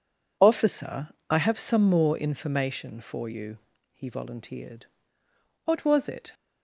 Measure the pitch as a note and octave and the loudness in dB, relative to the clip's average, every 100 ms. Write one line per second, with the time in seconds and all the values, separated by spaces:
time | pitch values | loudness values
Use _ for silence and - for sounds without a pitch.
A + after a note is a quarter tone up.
0 | _ _ _ _ G3+ A#3+ G#3+ - - B2+ | _ _ _ _ 6 6 0 0 -6 -8
1 | D3+ _ _ D#3+ E3 A3 - A3 G3+ F3 | -10 _ _ 2 2 0 0 4 4 4
2 | D#3 D3+ D3+ C#3 D3 C#3 C3+ - C3 A2+ | 4 2 -2 -4 -2 -2 -2 -6 -12 -14
3 | - C3 A#2 A2 G#2+ A2 _ _ _ _ | -10 -8 -6 -8 -10 -12 _ _ _ _
4 | C3 A#2+ A#2+ A#2+ - B2+ B2 A2+ - _ | -10 -8 -8 -10 -10 -12 -12 -16 -20 _
5 | _ _ _ _ _ _ - D#4+ D4+ D4 | _ _ _ _ _ _ -4 -2 2 0
6 | - - - _ _ _ | 0 -12 -14 _ _ _